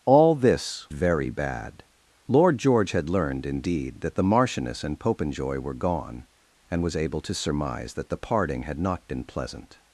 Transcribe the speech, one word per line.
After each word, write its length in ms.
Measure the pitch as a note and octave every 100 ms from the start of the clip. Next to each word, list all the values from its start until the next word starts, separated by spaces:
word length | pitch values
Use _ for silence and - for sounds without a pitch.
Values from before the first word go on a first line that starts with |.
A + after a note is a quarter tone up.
All 280 | - C#3 D#3+
this 540 | D3+ A#2+ E2 - - -
very 400 | C#2+ F2 D#2+ B1+
bad. 540 | A#1+ C#2 A#1+ A1 - _ _ _ _ -
Lord 300 | C3 F3+ B2+
George 360 | C#3 A#2+ G2
had 160 | F#2 D2+
learned, 360 | F#2+ D2 C2+
indeed, 560 | C#2 C#2 D#2 E2+ C2 A#1+
that 140 | D#2+
the 80 | -
Marchioness 600 | F#2+ A2+ B2+ - A#2+ -
and 160 | D#2 D2+
Popenjoy 600 | A#2 A2 D#2+ C2+ C2+ C2+
were 160 | C2
gone, 520 | B1+ F2+ E2 A#1 A#1+ - _ _ _ _
and 120 | F2
was 140 | E2+ D#2+
able 240 | D#2 D#2
to 140 | -
surmise 580 | F#2+ - D2 C#2+ A#1 A#1
that 160 | - C#2
the 80 |
parting 480 | - - A2+ E2 B1+
had 160 | C#2+ C#2+
not 280 | F#2+ F2+ -
been 180 | C2
pleasant. 540 | - - B1+ B1 - - _